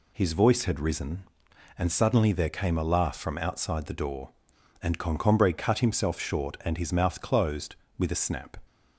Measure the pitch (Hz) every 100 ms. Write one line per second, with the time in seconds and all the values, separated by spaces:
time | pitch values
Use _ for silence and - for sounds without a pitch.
0 | _ - 90 80 117 120 - 69 78 78
1 | 69 92 - _ _ - - - 90 -
2 | 110 113 107 90 78 - 95 82 80 87
3 | 82 - - 78 85 - - 80 73 76
4 | 73 67 67 _ _ _ _ _ 85 85
5 | 85 78 107 107 98 85 - 107 120 -
6 | 98 - - 82 69 - - 80 82 87
7 | 90 - - 123 82 73 - - _ -
8 | 87 85 - 73 71 - - _ _